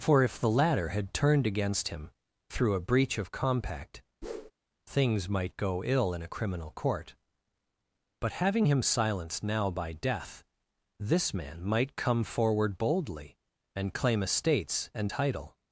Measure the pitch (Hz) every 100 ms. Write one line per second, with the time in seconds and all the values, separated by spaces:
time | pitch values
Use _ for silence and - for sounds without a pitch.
0 | - 143 127 - 117 113 165 120 82 104
1 | 101 - 143 147 113 101 101 101 - 82
2 | 76 _ _ _ _ - 120 95 85 127
3 | 135 - 95 - 135 127 - 73 - -
4 | _ _ - - - _ _ _ - 143
5 | 131 107 90 98 92 - 101 90 120 135
6 | 98 85 82 - 107 87 80 - 139 87
7 | - - _ _ _ _ _ _ _ _
8 | _ _ 113 - 185 214 156 139 - -
9 | 110 98 80 - 107 110 98 87 82 80
10 | 131 104 - - _ _ _ _ _ _
11 | 104 175 - 95 71 80 95 110 135 -
12 | - 117 110 - 113 107 107 95 113 185
13 | 139 78 76 _ _ _ _ 98 95 -
14 | 127 110 95 - 160 131 82 - - 120
15 | 104 - 143 95 73 _ _